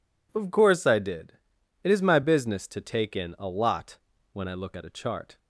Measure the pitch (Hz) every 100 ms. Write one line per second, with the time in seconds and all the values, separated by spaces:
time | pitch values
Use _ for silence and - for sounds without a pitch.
0 | _ _ _ 220 190 202 214 175 139 107
1 | 98 85 - _ _ _ _ _ 175 202
2 | 190 156 139 160 117 95 - 104 - 117
3 | 110 98 87 87 98 92 117 85 - -
4 | _ _ _ 101 92 92 95 90 82 -
5 | 123 95 - -